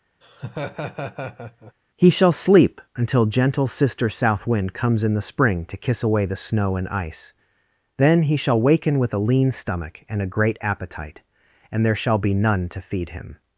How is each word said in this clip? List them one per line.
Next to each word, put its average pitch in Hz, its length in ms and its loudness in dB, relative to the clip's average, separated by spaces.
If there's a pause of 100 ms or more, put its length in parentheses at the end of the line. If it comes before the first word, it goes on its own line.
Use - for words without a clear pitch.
(1900)
He 180 140 6
shall 180 220 4
sleep - 500 4 (140)
until 120 300 2
gentle 127 420 0
Sister 120 420 0
South 107 380 -2
Wind 104 260 -2
comes 117 300 0
in 107 100 0
the 107 80 0
spring 98 440 0
to - 120 -12
kiss - 240 -4
away 107 240 0
the 95 100 -4
snow 101 400 -2
and 92 120 -4
ice. 90 460 -8 (640)
Then 160 260 4
he 151 120 2
shall 127 240 0
waken 147 380 2
with 123 160 0
a 104 60 -2
lean 131 320 2
stomach 87 580 -6
and 104 120 -4
a 95 60 -2
great 107 340 0
appetite 87 600 -8 (500)
and 110 120 0
there 110 120 2
shall 110 240 0
be 98 160 0
none 98 340 0
to 95 100 -10
feed 90 300 -6
him.' - 280 -14 (200)